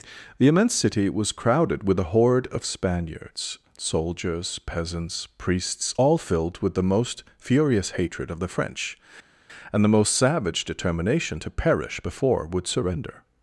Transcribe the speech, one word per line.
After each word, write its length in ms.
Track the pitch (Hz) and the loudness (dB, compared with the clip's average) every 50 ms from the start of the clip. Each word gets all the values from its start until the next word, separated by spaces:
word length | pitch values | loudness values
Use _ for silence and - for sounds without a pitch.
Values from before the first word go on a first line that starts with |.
| - - - - - - - | -20 -20 -20 -20 -20 -20 0
The 100 | _ 120 | _ 6
immense 260 | 139 160 180 220 240 - | 6 6 6 4 2 2
city 360 | - - 107 - 107 98 95 | 2 0 2 2 2 0 0
was 220 | 65 98 107 - | 0 -2 -4 -4
crowded 560 | - - - 117 120 160 170 117 80 - - | -4 -2 0 2 2 2 2 0 0 -2 2
with 120 | 98 95 92 | 2 2 2
a 60 | 90 | 0
horde 420 | 78 95 113 117 123 123 127 - | 2 4 4 6 6 4 2 0
of 180 | - - - - | -2 -8 -6 -6
Spaniards 920 | - - - - 92 90 87 85 78 - - - - _ - - - - - _ _ _ - | -6 -6 -4 -2 -2 -2 -2 -4 -6 -8 -12 -14 -14 _ -10 -10 -10 -10 -14 _ _ _ -8
soldiers, 760 | - - - 80 80 85 85 - - 92 82 85 87 - - - | -6 -2 0 0 0 -2 -4 -4 -4 -4 -2 -2 -4 -8 -10 -8
peasants, 680 | _ - - 85 85 85 87 85 85 82 - - - - _ | _ -6 -6 -4 -4 -4 -4 -6 -6 -6 -8 -10 -10 -12 _
priests 580 | - - - 90 92 - - - - - - - | -6 0 0 0 0 0 -4 -6 -4 -6 -4 0
all 200 | - 127 143 165 | 2 4 4 4
filled 420 | 160 - - 95 82 80 87 - - | 2 0 -2 0 0 0 -2 -4 -2
with 160 | - 95 - | -4 0 0
the 80 | 92 | 0
most 400 | 90 95 95 107 123 - - - - - _ | 2 2 2 2 0 -2 -6 -12 -14 -20 _
furious 540 | _ - - 123 143 156 143 123 101 90 - | _ 0 2 4 4 4 4 2 2 0 -2
hatred 380 | - - 117 110 - - 67 71 | -2 -2 -2 -2 -2 -8 -8 -8
of 120 | 85 82 | -4 -6
the 80 | 92 90 | -6 -4
French, 500 | - - 69 - - - - - - _ _ - - - _ _ _ _ _ _ - - - - | -2 -4 -4 -4 -6 -8 -10 -10 -10 _ _ -20 -20 -20 _ _ _ _ _ _ -20 -20 -12 -2
and 120 | - 104 104 | 2 4 4
the 40 | 104 | 6
most 280 | 107 107 104 - - | 6 6 4 4 2
savage 480 | - 131 131 160 170 110 85 80 - - | 2 2 2 2 2 -2 -2 -4 -4 -6
determination 760 | - 80 - - 92 82 82 85 101 139 165 - - - 76 | -6 -8 -2 -2 -2 -2 0 0 0 0 0 -2 -4 -8 -8
to 100 | - - | -8 -6
perish 500 | - - - 165 143 87 64 - - - | -6 -2 0 2 2 2 -2 -6 -10 -8
before 460 | - 87 - - - 131 113 - 76 | -8 -8 -4 0 2 2 2 2 0
would 200 | 80 87 90 90 | -2 -4 -4 -2
surrender. 580 | - - - 85 90 90 107 110 - - - _ _ _ _ | -2 -4 -2 0 0 -2 -2 -6 -10 -14 -16 _ _ _ _